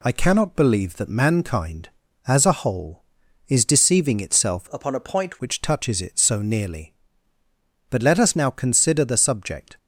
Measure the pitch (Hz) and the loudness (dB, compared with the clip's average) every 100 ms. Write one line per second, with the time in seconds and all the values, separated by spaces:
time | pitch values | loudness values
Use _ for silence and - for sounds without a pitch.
0 | 127 - 175 214 208 - 139 107 95 - | -2 2 4 4 2 2 2 2 -2 -6
1 | 107 110 143 170 165 113 82 80 - _ | -6 0 2 2 0 -4 -4 -10 -16 _
2 | _ _ - 139 190 - 127 92 78 82 | _ _ 0 2 4 2 -4 -6 -10 -16
3 | _ _ _ _ _ 131 - 143 - 185 | _ _ _ _ _ 0 2 2 4 2
4 | 143 104 98 - 104 90 - 139 143 131 | 2 -2 -2 -2 0 -4 -8 -8 -6 -6
5 | - 190 190 - 127 - - 151 - 98 | -4 -4 -4 -10 -10 -4 -2 -2 -2 -4
6 | 90 - - 107 104 110 98 78 76 _ | -4 -2 0 0 -2 -2 -4 -10 -16 _
7 | _ _ _ _ _ _ _ _ _ 123 | _ _ _ _ _ _ _ _ _ 0
8 | 127 170 226 160 139 - 127 117 - 156 | 2 4 2 2 -2 -2 0 2 2 0
9 | 127 120 - 110 - 73 _ - | 0 0 0 -2 -6 -12 _ -20